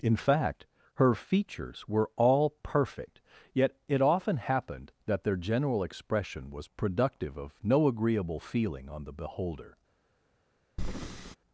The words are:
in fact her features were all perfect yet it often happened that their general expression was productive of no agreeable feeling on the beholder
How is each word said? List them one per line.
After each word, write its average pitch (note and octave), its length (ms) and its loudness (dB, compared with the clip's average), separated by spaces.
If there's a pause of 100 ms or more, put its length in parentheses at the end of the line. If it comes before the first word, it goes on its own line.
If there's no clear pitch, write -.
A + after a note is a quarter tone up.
in A#2 140 4
fact A#2+ 500 0 (300)
her B2+ 180 6
features - 760 -4
were G#2+ 280 0
all C#3 480 4
perfect - 580 -2 (320)
yet B2+ 240 2 (120)
it C#3 120 2
often E3+ 360 2
happened F2+ 560 -4 (140)
that G2+ 180 0
their G2+ 120 2
general A2 460 0
expression E2+ 680 -4
was D2 180 -12
productive F#2 680 -2
of C#2+ 260 -12
no C#3+ 240 6
agreeable G#2+ 520 0
feeling D2 500 -4
on D2 140 -8
the D2 100 -12
beholder D#2+ 640 -8 (1800)